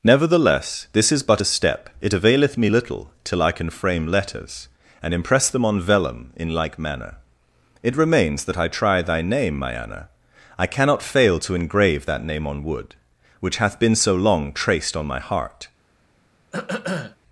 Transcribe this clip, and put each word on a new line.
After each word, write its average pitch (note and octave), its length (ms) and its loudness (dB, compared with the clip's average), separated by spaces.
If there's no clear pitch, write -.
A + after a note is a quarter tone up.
"Nevertheless, C#3 880 4
this A2 180 4
is D3 100 0
but - 220 2
a - 40 -2
step; - 440 -2
it G#2 140 0
availeth B2 460 4
me A2 100 2
little G2 460 -2
till F2+ 180 -2
I E2+ 120 2
can E2 180 -6
frame E2+ 380 -2
letters, - 580 -4
and E2+ 140 -4
impress B2+ 340 2
them B2 160 0
on G#2 160 2
vellum D2 540 0
in E2 160 -6
like D#2+ 300 -4
manner. C#2+ 380 -8
It B2 140 -2
remains C#3+ 500 2
that F2+ 140 -4
I E2+ 80 0
try F#2+ 360 0
thy E2 200 -2
name, F#2+ 340 -2
my C2 140 -6
Anna. A#1 380 -12
I F#2 80 2
cannot C#3 340 2
fail G#2 380 4
to F#2 160 -4
engrave E2+ 520 2
that C2 180 -4
name D#2 200 -4
on C#2+ 200 -6
wood, C2+ 320 -8
which F#2 200 -4
hath G#2 200 0
been A2+ 160 4
so G2 220 2
long F2+ 340 2
traced - 460 -2
on D2+ 100 -4
my C2 140 -6
heart!" - 480 -8